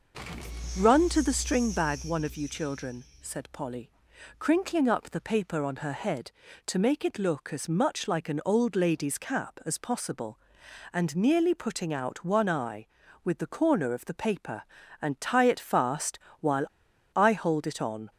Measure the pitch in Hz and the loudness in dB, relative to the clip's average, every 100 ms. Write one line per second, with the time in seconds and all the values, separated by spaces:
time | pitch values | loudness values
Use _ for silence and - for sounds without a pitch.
0 | _ - - 170 - - - 185 208 277 | _ -14 -12 -12 -10 -10 -6 4 6 8
1 | 349 311 285 254 - 247 233 185 156 143 | 6 4 2 0 0 2 2 0 0 -2
2 | 151 165 151 151 143 - 151 139 131 123 | -2 -2 -2 -4 -8 -4 -6 -4 -8 -10
3 | - - - 151 - - 135 123 113 _ | -16 -20 -12 -10 -10 -8 -6 -6 -12 _
4 | _ - - - - 339 381 330 254 208 | _ -20 -20 -6 2 2 2 2 4 2
5 | - 170 - 220 180 160 139 135 151 139 | 0 -10 -2 -2 0 -2 -2 -4 -6 -4
6 | 214 139 - _ - - - 185 220 294 | -4 -4 -8 _ -20 -14 -4 2 2 2
7 | - - 190 143 - 147 - 165 208 - | -2 0 0 -2 -4 -8 -2 2 2 0
8 | - 165 170 147 - 220 240 185 175 156 | -2 -2 -2 -4 2 2 2 2 2 2
9 | 147 - - 262 - - - - - 247 | -2 -6 -4 -4 -4 -10 -8 -8 -4 -4
10 | - 147 113 - _ _ - - - 175 | -4 -8 -8 -10 _ _ -20 -20 -6 -2
11 | 170 156 233 339 339 339 233 - 170 143 | 0 2 2 4 2 0 -4 -4 -4 -2
12 | 127 - 170 214 202 156 120 107 110 _ | -4 -6 0 2 2 0 -2 -6 -16 _
13 | - - 180 165 165 - 320 254 127 123 | -20 -8 -4 -4 -6 2 4 4 2 -2
14 | - - 226 196 - 110 - - - - | -6 -4 -4 -4 -6 -10 -12 -20 -20 -6
15 | 151 135 - 247 247 - - 175 123 147 | -4 -4 0 4 4 2 0 2 2 0
16 | - - - - 156 139 151 _ _ _ | -6 -8 -20 -4 0 2 0 _ _ _
17 | _ - 214 202 175 156 151 - 123 110 | _ 4 6 4 0 0 -2 -4 -4 -4
18 | 110 | -10